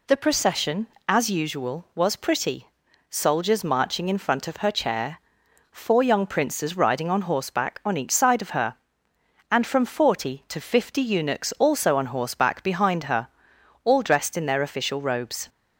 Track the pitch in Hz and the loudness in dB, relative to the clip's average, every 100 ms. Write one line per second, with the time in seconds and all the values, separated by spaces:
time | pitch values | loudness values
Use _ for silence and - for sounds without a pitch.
0 | - 269 - - 196 - - 165 226 _ | 0 0 2 2 0 0 -2 -4 -6 _
1 | - 208 233 180 156 147 123 147 - - | 0 0 2 -2 -4 -4 -6 -8 -10 -2
2 | 185 - - 311 - 131 - _ _ _ | 0 0 -2 0 -2 -6 -12 _ _ _
3 | _ - 156 156 180 220 165 127 131 - | _ 0 2 2 2 0 2 0 0 -2
4 | 180 196 - 139 165 - 208 - - 113 | -2 -2 -2 -2 -4 -4 -2 -2 -4 -4
5 | 123 165 _ _ _ _ _ - - 226 | -4 -10 _ _ _ _ _ -16 2 2
6 | 262 208 196 - 143 - 151 180 117 127 | 4 2 2 -2 -2 -4 -6 0 2 2
7 | 165 190 175 139 - - 131 - 208 175 | 0 -2 0 -2 -2 -4 -4 -4 -4 -4
8 | 123 - 254 247 190 143 110 - _ _ | -2 2 4 2 -2 -2 -4 -6 _ _
9 | _ _ _ _ _ 233 233 269 240 - | _ _ _ _ _ 0 2 0 0 2
10 | 294 196 139 135 _ 160 - 240 - - | 2 2 -4 -8 _ -12 0 0 0 -4
11 | 247 190 147 135 - - 294 294 175 139 | 0 0 0 -4 -6 0 2 2 2 2
12 | 131 131 120 - 127 - 190 175 202 175 | 0 -4 -6 2 0 2 -4 0 0 0
13 | 143 117 120 _ _ _ _ _ - 269 | -2 -2 -2 _ _ _ _ _ 2 2
14 | 220 147 - 180 147 135 143 135 - 139 | 4 2 2 -4 -2 0 -2 -4 -4 -4
15 | 139 123 120 - - _ _ | -2 -4 -4 -10 -12 _ _